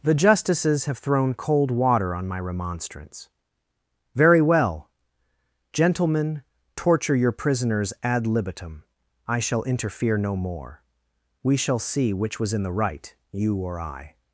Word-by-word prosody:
"The 155 +1 +3
justices 160 -5 +3
have 140 -5 -4
thrown 135 -2 +1
cold 145 +2 +1
water 120 -7 +2
on 90 +1 -6
my 95 0 -6
remonstrance 90 -5 -8 0.9
very 165 +3 +8
well, 150 - +2 0.8
gentlemen, 155 -3 +1 0.3
torture 165 -4 +2
your 125 -1 +3
prisoners 115 -9 -1
ad 120 -1 0
libitum; 95 -8 -4 0.4
I 120 0 0
shall 115 0 -1
interfere 115 -3 -2
no 100 -1 -2
more; 90 -8 -8 0.6
we 135 +2 +3
shall 130 -2 0
see 125 -1 -1
which 110 +4 -4
was 110 -1 -2
in 105 -3 -2
the 90 - -4
right, 105 +1 -4 0.2
you 105 +1 -1
or 90 -2 -6
I." 75 -1 -11
115 Hz, 140 wpm, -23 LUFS, 95-140 Hz, 0.9 s, very